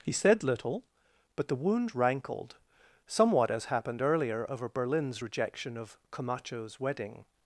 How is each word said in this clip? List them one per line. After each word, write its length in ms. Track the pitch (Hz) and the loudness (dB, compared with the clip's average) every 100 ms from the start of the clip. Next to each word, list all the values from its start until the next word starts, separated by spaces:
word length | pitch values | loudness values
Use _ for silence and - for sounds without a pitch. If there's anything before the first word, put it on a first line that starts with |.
He 80 | - | -2
said 320 | - 190 214 | 4 6 6
little 400 | 131 120 117 190 _ _ _ _ _ | 4 0 -2 -4 _ _ _ _ _
but 120 | - 139 | -6 -2
the 80 | |
wound 400 | 131 170 233 240 | 0 2 2 0
rankled, 640 | 131 123 135 - 117 - - _ _ - _ | 2 2 2 -6 -8 -10 -16 _ _ -20 _
somewhat 460 | - - 226 160 113 | -6 4 6 6 4
as 140 | 113 | 0
happened 360 | - 123 123 117 | 0 -2 -2 -2
earlier 480 | 135 160 127 110 117 | 2 2 0 -2 -4
over 200 | 127 120 | -6 -4
Berlin's 540 | 131 123 156 139 110 | -2 0 0 0 -4
rejection 540 | 117 - 110 - 131 | -6 -2 -4 -4 -10
of 220 | 117 110 - _ | -10 -12 -16 _
"Camacho's 680 | - 127 123 - 120 110 - | -8 -4 -4 -6 -10 -10 -4
Wedding". 460 | 131 143 104 113 - _ | -4 -4 -8 -10 -20 _